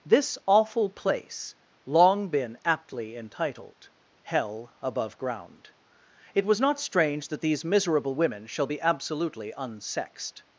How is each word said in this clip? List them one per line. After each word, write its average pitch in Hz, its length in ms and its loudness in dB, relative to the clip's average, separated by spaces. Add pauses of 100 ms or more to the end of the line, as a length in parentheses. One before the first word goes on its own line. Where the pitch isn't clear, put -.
This 254 320 4 (100)
awful 214 420 4
place - 640 -4 (300)
long 180 440 6
been 123 360 -2
aptly 127 500 -2
entitled 113 760 -8 (340)
"Hell 117 580 -4
above 120 360 -4
ground." 95 520 -8 (640)
It 196 120 2
was 202 140 4
not 277 200 2
strange 151 480 0
that 143 140 -6
these 156 220 0
miserable 160 520 2
women 117 320 0
shall 139 200 -2
be 147 140 -6
absolutely 156 800 -2
unsexed. - 840 -8 (160)